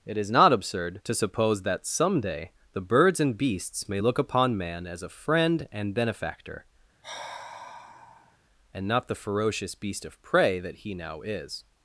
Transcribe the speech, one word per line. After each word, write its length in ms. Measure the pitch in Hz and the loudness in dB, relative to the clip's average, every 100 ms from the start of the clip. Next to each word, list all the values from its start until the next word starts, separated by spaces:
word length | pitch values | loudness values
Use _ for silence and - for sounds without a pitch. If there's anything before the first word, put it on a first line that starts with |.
It 120 | - 107 | -4 -4
is 120 | 101 | 2
not 240 | 123 180 | 8 8
absurd 480 | 117 - 95 87 98 | 6 0 -4 -6 -6
to 100 | - | -4
suppose 480 | 117 104 - 110 104 | 0 0 2 2 2
that 220 | 95 92 | 0 -4
someday 640 | - - 170 180 98 76 80 _ _ | -4 0 2 2 0 -6 -10 _ _
the 80 | 98 | -10
birds 380 | 90 123 185 180 | 2 6 6 4
and 180 | 143 107 | 0 2
beasts 520 | 135 92 - - - | -2 -2 -6 -10 -6
may 100 | 98 | 0
look 220 | 110 123 | 2 2
upon 380 | 143 127 127 107 | 0 2 2 0
man 300 | 85 85 87 | -4 -6 -10
as 160 | 87 | -10
a 60 | 90 | -12
friend 600 | - - 160 165 165 147 | -10 0 2 4 2 -2
and 240 | 107 104 | -6 -4
benefactor, 720 | 101 117 104 80 - - 73 - _ _ _ - - - - - - - - - - - - _ _ _ _ _ | 0 0 -2 -6 -8 -14 -14 -16 _ _ _ -14 -12 -10 -12 -14 -14 -16 -16 -20 -20 -20 -20 _ _ _ _ _
and 140 | 95 98 | -6 0
not 200 | 120 - | 0 0
the 80 | 110 | -6
ferocious 600 | - 104 110 - 92 - | -2 0 2 0 -6 -6
beast 300 | 101 95 80 | -6 -6 -10
of 160 | - | -16
prey 380 | - 175 139 92 | 0 4 4 2
that 160 | 87 - | -6 -10
he 180 | 110 | -10
now 260 | 90 80 78 | -8 -8 -8
is. 440 | 104 98 71 - _ _ | -6 -8 -8 -12 _ _